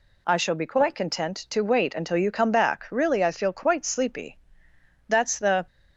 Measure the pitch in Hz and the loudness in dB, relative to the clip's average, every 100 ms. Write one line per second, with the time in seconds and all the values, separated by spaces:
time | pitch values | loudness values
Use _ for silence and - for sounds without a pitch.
0 | _ _ - 175 - 165 156 262 285 - | _ _ -2 0 0 -2 -2 0 0 0
1 | 180 - 165 190 - 220 208 247 165 - | -6 -4 -4 -6 -6 -4 2 0 0 -4
2 | 165 175 196 214 226 226 175 - - 220 | -2 0 0 2 2 4 2 0 -6 -2
3 | 320 233 175 - 196 - 302 339 - - | 0 2 0 0 -4 -2 0 0 -2 -4
4 | 254 - 82 - _ - _ - _ _ | -4 -4 -14 -18 _ -20 _ -20 _ _
5 | - 220 - - 208 185 180 _ _ | 0 2 2 0 2 0 -2 _ _